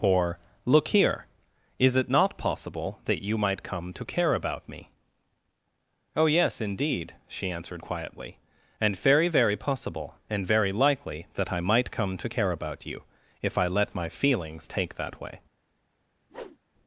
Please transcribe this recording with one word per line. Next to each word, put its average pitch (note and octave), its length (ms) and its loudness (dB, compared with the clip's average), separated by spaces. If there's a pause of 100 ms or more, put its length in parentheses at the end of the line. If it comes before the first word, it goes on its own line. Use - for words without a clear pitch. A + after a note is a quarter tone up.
Or, F2+ 380 4 (260)
look D3+ 240 4
here, - 380 2 (520)
is B2+ 160 4
it B2+ 140 2
not D#3 280 2
possible F2 680 -4
that F#2 180 -2
you G#2 140 -2
might G2 260 0
come F2+ 300 -6
to - 100 -10
care E3+ 300 -2
about E2 340 -4
me.'''' - 220 -14 (1300)
Oh D#3 100 4
yes, D#3 340 2
indeed,' G2+ 560 -2 (120)
she - 220 -6
answered F2 340 -8
quietly;' - 580 -8 (420)
and G#2 160 2
very D#3 320 4
very A#2+ 280 2
possible E2 580 -4 (160)
and G2+ 160 -2
very G#2 260 4
likely A2+ 640 0
that G2 180 0
I F2 80 0
might A2 300 2
come F#2+ 260 -2
to A#2 120 -6
care G2+ 260 0
about D2+ 340 -6
you, - 160 -10 (400)
if G2+ 140 -2
I F2+ 100 2
let G2 280 0
my F2 140 -2
feelings E2+ 580 -2
take - 280 -4
that - 260 -8
way.' - 200 -12 (1500)